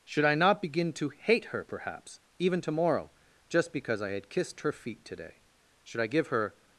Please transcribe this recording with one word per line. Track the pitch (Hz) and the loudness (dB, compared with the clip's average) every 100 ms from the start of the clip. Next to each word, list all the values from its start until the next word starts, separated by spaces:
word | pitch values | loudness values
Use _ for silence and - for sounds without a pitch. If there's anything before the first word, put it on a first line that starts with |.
Should | - - | -2 2
I | 147 | 4
not | 151 185 208 | 6 4 4
begin | 170 147 170 | 0 -2 -2
to | - 147 | -2 -6
hate | - - 233 | -2 2 2
her, | - 110 | 2 -8
perhaps, | 82 95 - 80 - - _ _ | -6 -8 -8 -10 -16 -20 _ _
even | 175 180 | 0 2
tomorrow, | 160 156 170 120 76 _ _ _ _ | -2 0 2 0 -4 _ _ _ _
just | 170 165 | 0 0
because | 147 120 107 | -6 -4 -4
I | 101 | -2
had | 101 - | -6 -4
kissed | - 117 - | -4 -4 -4
her | 156 | -6
feet | - - - | -4 -10 -12
today? | - 87 80 - _ _ _ _ | -14 -14 -14 -16 _ _ _ _
Should | - 117 | -8 -4
I | 113 | 0
give | 151 143 | 0 2
her | 120 104 - _ | 0 -2 -6 _